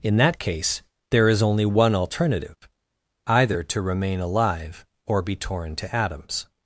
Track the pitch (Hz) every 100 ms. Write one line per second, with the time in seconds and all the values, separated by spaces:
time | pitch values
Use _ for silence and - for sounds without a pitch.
0 | 110 107 147 165 - 85 - - _ _
1 | _ 117 110 107 107 107 107 104 113 101
2 | 90 - 170 98 - - - _ _ _
3 | _ _ - 117 127 90 80 110 92 92
4 | 95 92 90 101 110 82 80 - _ _
5 | - 101 92 98 - 92 82 80 92 117
6 | 101 78 - - - _